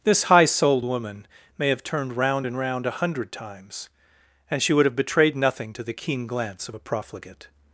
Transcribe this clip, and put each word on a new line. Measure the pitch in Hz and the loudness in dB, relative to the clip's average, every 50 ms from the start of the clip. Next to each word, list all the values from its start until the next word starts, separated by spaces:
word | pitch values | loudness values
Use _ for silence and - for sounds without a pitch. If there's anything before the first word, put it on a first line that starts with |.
| _ | _
This | 214 202 - - | 2 2 2 4
high | - 185 175 165 | 8 8 8 8
souled | 151 - - 165 143 139 127 120 | 6 4 2 4 4 4 2 0
woman | 123 127 123 113 104 101 101 107 _ _ - _ _ _ | -2 -4 -4 -4 -6 -10 -12 -16 _ _ -20 _ _ _
may | - 147 139 | -2 0 0
have | 135 127 _ | 0 -2 _
turned | - 165 151 135 127 120 | -6 -4 -4 -4 -4 -2
round | 120 127 135 135 139 135 | 0 2 2 2 0 -4
and | 127 120 131 | -4 -4 -4
round | 131 131 127 127 123 | -4 -4 -4 -4 -4
a | 127 | -6
hundred | - - 175 170 160 135 110 - | -2 -2 -2 -2 -2 -4 -6 -8
times, | - - 113 107 101 95 95 101 - - - - _ _ _ _ _ _ _ _ _ _ _ _ | -10 -14 -14 -14 -14 -16 -18 -16 -14 -16 -16 -16 _ _ _ _ _ _ _ _ _ _ _ _
and | 156 139 | -4 -2
she | - - | 0 2
would | 156 147 143 | 4 4 4
have | 139 120 | 4 2
betrayed | 131 131 - - 165 156 156 147 | 0 -4 0 4 4 4 4 4
nothing | 135 135 131 - - 117 110 | 2 0 0 0 0 -12 -10
to | 107 - | -10 -10
the | 113 120 113 | -8 -8 -8
keen | - - - 143 127 120 | -8 -6 -4 -4 -4 -4
glance | 117 120 123 117 104 92 - - - | -4 -4 -4 -4 -4 -6 -10 -12 -12
of | 110 | -12
a | 107 | -14
profligate. | _ - 120 107 101 - - 95 - 92 95 _ - - _ _ _ _ | _ -4 -4 -4 -4 -8 -14 -14 -14 -16 -18 _ -20 -20 _ _ _ _